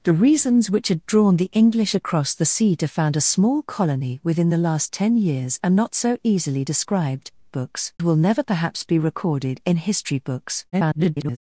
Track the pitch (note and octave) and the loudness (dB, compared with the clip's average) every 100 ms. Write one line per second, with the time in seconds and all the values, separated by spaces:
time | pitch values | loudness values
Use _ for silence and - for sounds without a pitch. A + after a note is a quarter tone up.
0 | - D#3+ B3+ D#4 C4 A#3+ G#3 G3+ - E3+ | 2 4 4 4 4 2 2 -2 0 -4
1 | - G#3+ G#3 F3 F#3 A3 A3+ A3+ G#3 G3 | 2 4 4 4 2 4 4 4 -2 -2
2 | - E3 C#3+ - E3 - A3 E3+ D3+ - | -2 -2 -2 -2 -2 2 0 2 -2 0
3 | D#3 D3+ - - G#3 D4 - - F3 C3+ | 0 0 0 2 2 0 -4 -4 -2 -2
4 | B2+ B2+ E3+ E3 E3+ E3+ E3+ D#3 - - | -4 -4 -2 0 2 2 0 -2 -4 -2
5 | G#3 A#3 F#3+ C3+ B2+ - F3+ F#3+ A#3 - | 0 2 2 -2 -4 -4 2 2 2 -2
6 | A#3+ A#3+ A#3 F#3+ D3 C3+ C3+ D3+ - G3 | -2 -2 0 0 0 -4 -2 -4 -2 -2
7 | D3 C3+ - - - C3+ B2+ - - - | -2 -4 -10 -20 -10 -8 -8 -10 -12 -4
8 | E3+ D#3 F3+ A3+ C#4+ F3 E3 - - E3 | 2 4 4 2 -2 -2 -2 -6 -2 -2
9 | D#3 - F#3 C#3+ C3 B2+ - E3+ F#3+ G#3 | -2 -4 -4 -2 -4 -6 -2 -2 -2 -6
10 | - C3+ - B2+ - - - F#3 D#3+ D3+ | -4 -6 -4 -8 -8 -12 -6 -2 0 0
11 | E3+ D3+ C#3+ A#2+ | 0 -2 -6 -8